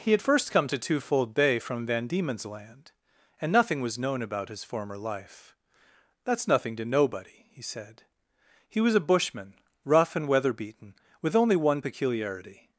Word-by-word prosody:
He 220 - +1
had 215 -1 +5
first 280 +3 +3
come 195 -8 +3
to 140 0 -3
Twofold 135 -5 -1
Bay 140 -5 +4
from 120 0 -6
Van 120 0 -2
Diemen's 145 - -3
Land, 110 +7 -15 0.5
and 155 +1 -3
nothing 225 - +4
was 120 -1 -4
known 130 -1 -2
about 100 -3 -6
his 105 -3 -10
former 105 -3 -8
life. 100 -2 -10 0.7
"That's 245 -1 -2
nothing 115 - +2
to 115 - -6
nobody," 135 +2 -1
he - - -21
said. - - -10 0.7
He 220 - -2
was 230 -1 +4
a - - +7
bushman, 180 - 0 0.3
rough 160 +4 +5
and 155 -3 -3
weather 135 -1 +3
beaten, 110 -2 -13 0.3
with 160 - -2
only 225 -3 +6
one 150 -4 +2
peculiarity. 115 -8 -5
135 Hz, 175 wpm, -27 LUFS, 110-165 Hz, 0.7 s, a